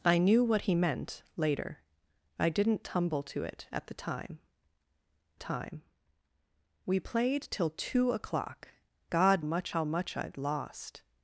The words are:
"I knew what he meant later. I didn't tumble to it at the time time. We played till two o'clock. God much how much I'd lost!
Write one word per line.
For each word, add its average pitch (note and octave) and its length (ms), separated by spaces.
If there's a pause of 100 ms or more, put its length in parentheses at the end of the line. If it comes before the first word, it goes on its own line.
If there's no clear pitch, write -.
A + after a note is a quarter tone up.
"I F3 140
knew G3+ 260
what A3+ 200
he F#3 100
meant E3 480 (160)
later. D3+ 460 (560)
I E3+ 100
didn't G3+ 340
tumble E3+ 400
to - 200
it - 280
at - 140
the - 80
time - 460 (960)
time. C3+ 460 (1040)
We F#3+ 120
played B3+ 440
till - 260
two B3 440
o'clock. - 560 (400)
God F3 360
much D#3+ 320
how E3 100
much D3+ 320
I'd - 220
lost! C#3 680 (200)